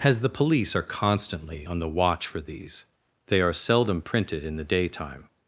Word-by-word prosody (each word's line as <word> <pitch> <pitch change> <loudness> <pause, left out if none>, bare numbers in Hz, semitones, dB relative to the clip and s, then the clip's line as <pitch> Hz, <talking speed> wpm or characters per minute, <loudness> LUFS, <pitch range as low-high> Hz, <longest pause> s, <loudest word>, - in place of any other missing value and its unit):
As 135 -5 +5
the 135 - +2
police 145 -6 +2
are - - +3
constantly 90 -7 -2
on 85 0 -5
the 80 - -4
watch 90 +1 +2
for - - -6
these, - - -12 0.4
they 95 - +4
are 90 -1 +3
seldom 115 -6 +2
printed 85 -5 -2
in 80 -1 -6
the 80 - -6
daytime. 90 +3 -3
90 Hz, 185 wpm, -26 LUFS, 80-110 Hz, 0.4 s, As